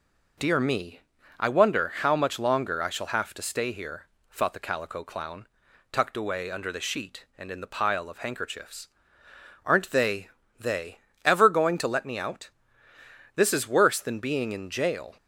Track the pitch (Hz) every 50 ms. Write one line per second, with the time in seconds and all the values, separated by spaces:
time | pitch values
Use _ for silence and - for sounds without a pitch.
0 | _ _ _ _ _ _ _ _ 143 156 170 139 127 143 131 101 87 87 - -
1 | _ _ _ _ _ - - - - 120 127 170 208 220 147 98 85 82 - -
2 | - 143 156 151 143 131 - - 117 123 131 135 131 95 85 82 82 - - -
3 | 98 - - 110 104 - - - - - - 127 120 123 110 98 87 76 73 -
4 | - _ _ _ _ _ - - 107 92 - - - - 92 80 82 - - 87
5 | 85 - - - 80 80 85 95 104 _ _ _ _ _ - _ _ _ - 131
6 | 123 - - 117 107 101 92 92 90 92 92 98 95 92 87 87 - - - 147
7 | 107 92 - - - _ _ - 95 92 92 92 95 - - - 107 104 101 90
8 | 85 85 85 - - 120 123 - 87 - - - - - - - - _ _ _
9 | _ _ _ _ - - - - - - - - _ - 151 190 185 - - 131
10 | 120 107 101 98 95 - _ _ _ _ _ _ - 123 107 87 82 85 - _
11 | _ _ _ _ _ 147 180 175 220 214 170 165 160 165 175 170 - 117 120 135
12 | - 139 123 104 - 120 - - - - _ _ _ _ _ _ _ - - -
13 | - - - - - - _ - 208 - - 147 117 110 120 165 208 160 - -
14 | - - 117 107 104 131 151 139 123 113 104 98 95 92 - 123 143 175 143 87
15 | 64 62 - _ _